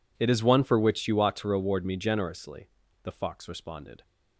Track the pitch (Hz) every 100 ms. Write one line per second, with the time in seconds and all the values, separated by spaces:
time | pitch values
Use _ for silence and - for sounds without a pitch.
0 | _ _ 117 120 113 131 135 117 110 104
1 | - 107 104 - 104 98 95 95 90 95
2 | 110 107 87 - - 73 - _ _ _
3 | - - 90 80 - 85 - 80 76 -
4 | _ _ _